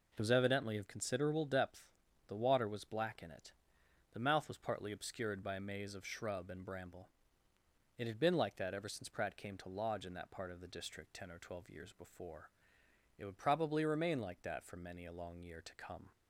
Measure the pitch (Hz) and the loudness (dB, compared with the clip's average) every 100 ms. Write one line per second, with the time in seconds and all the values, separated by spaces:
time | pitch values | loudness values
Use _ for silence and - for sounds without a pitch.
0 | _ - 107 127 127 135 110 107 101 107 | _ -2 6 8 8 4 2 -2 -4 -4
1 | - 127 151 156 147 135 110 - - _ | 0 2 4 2 4 4 2 -2 -20 _
2 | _ _ - 107 120 131 107 104 - 110 | _ _ -8 2 6 6 4 -2 -4 -2
3 | 110 - 87 67 - - _ _ _ _ | -2 -4 -14 -14 -16 -20 _ _ _ _
4 | _ 107 127 151 - - - - 104 104 | _ -2 4 4 2 -6 -2 -2 -2 -4
5 | - - 110 101 98 95 98 101 101 101 | -6 -2 -2 0 -2 -4 -4 -4 -4 -6
6 | - - 110 95 90 92 92 95 90 87 | -8 -4 -2 -2 -4 -8 -6 -6 -6 -12
7 | 95 _ _ _ _ _ _ _ _ - | -18 _ _ _ _ _ _ _ _ -4
8 | 117 113 160 175 104 - 92 98 104 - | -4 4 4 6 4 2 -2 -2 -4 -8
9 | - - 104 - 104 95 95 95 110 107 | -6 0 -2 -2 -8 -8 -6 -2 0 0
10 | 92 87 - - 92 87 90 87 - - | -4 -8 -8 -6 -6 -6 -10 -8 -8 -10
11 | 80 - 92 85 - 90 - 87 95 - | -14 -12 -10 -10 -8 -10 -8 -12 -12 -14
12 | - - 87 78 - _ _ _ _ _ | -18 -10 -10 -10 -16 _ _ _ _ _
13 | _ - 104 98 147 147 160 151 156 151 | _ -10 -10 0 4 6 4 4 4 4
14 | 170 143 98 87 87 76 - 90 87 87 | 2 2 0 -4 -4 -4 -6 -10 -8 -8
15 | 87 87 85 85 87 82 - - - 82 | -8 -6 -8 -8 -10 -10 -12 -12 -10 -10
16 | - _ | -10 _